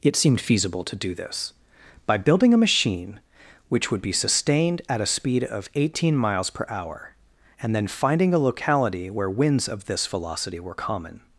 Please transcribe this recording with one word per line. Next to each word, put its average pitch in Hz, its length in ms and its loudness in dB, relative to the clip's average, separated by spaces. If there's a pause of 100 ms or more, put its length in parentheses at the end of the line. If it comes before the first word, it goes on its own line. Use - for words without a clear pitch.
It 143 140 4
seemed 131 260 4
feasible 92 440 0
to - 100 -8
do 95 180 -6
this - 400 -8 (520)
by 107 120 2
building 185 360 6
a 226 100 6
machine 98 560 0 (500)
which - 220 0
would 101 100 -2
be 101 100 -4
sustained 165 760 0
at 117 120 -2
a 101 40 0
speed 123 380 0
of 107 320 -6
eighteen 156 400 2
miles 104 340 0
per - 200 -6
hour, 87 460 -10 (460)
and 110 140 0
then 107 120 0
finding 165 480 2
a 165 40 4
locality 123 720 0
where 98 220 -2
winds 135 360 2
of 101 200 -8
this 95 180 -4
velocity 85 540 -6
were 87 160 -12
common. 82 480 -8 (180)